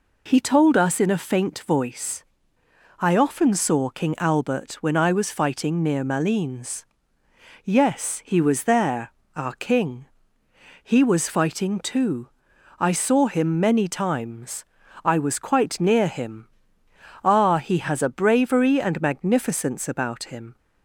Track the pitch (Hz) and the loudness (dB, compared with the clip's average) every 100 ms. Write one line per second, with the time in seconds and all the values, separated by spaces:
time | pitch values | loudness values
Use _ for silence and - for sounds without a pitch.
0 | _ _ - 254 - 277 311 226 180 - | _ _ 2 2 4 4 6 4 2 2
1 | 190 196 - 190 190 - - 147 123 - | 0 0 0 0 0 -6 -2 -2 -2 -8
2 | - - _ _ _ _ _ _ _ - | -10 -10 _ _ _ _ _ _ _ -4
3 | 175 180 277 - 294 196 - 151 131 - | 0 2 2 2 0 2 0 0 0 -4
4 | 156 151 165 156 143 135 - - 160 160 | -4 -2 0 0 0 -6 -8 -6 -2 2
5 | 170 185 208 - 147 135 151 170 160 139 | 2 0 -2 -2 -2 -2 -4 0 0 -2
6 | 135 135 170 220 147 127 123 - _ _ | -2 -2 0 -2 -4 -8 -12 -14 _ _
7 | _ _ _ _ - - - 214 277 139 | _ _ _ _ -20 -14 0 2 2 -2
8 | - - - 180 147 135 - 233 175 123 | -10 -10 -2 2 2 2 2 2 0 -4
9 | 117 _ _ - 131 - - 247 170 123 | -8 _ _ -8 -8 -10 -2 0 0 -8
10 | 135 _ _ _ _ _ - - - 240 | -18 _ _ _ _ _ -20 -20 0 2
11 | 262 175 - 185 160 - 190 202 - 262 | 4 2 0 -2 -2 -2 -4 -4 -4 -2
12 | 240 123 123 _ _ _ _ - 180 175 | -2 -4 -8 _ _ _ _ -2 -2 0
13 | - 262 262 165 160 160 202 233 185 - | 2 2 2 0 0 2 2 2 0 -4
14 | 190 139 117 113 120 - _ _ _ - | -4 -2 -6 -12 -14 -16 _ _ _ -4
15 | 160 165 143 - - 269 226 - 175 226 | 0 0 0 -4 -2 0 0 0 2 2
16 | 190 - 117 110 - _ _ _ _ _ | 0 -2 -10 -12 -20 _ _ _ _ _
17 | - - 185 208 202 165 - 180 - 147 | -20 -2 2 4 4 2 0 -2 -2 -2
18 | 139 - 202 240 254 254 254 269 214 156 | -2 0 2 2 2 2 2 2 0 -2
19 | 151 143 180 240 - 170 143 113 - 135 | -2 -2 0 0 0 -4 -4 -4 -6 -4
20 | 123 117 - 117 113 120 _ _ | -6 -6 -12 -14 -16 -20 _ _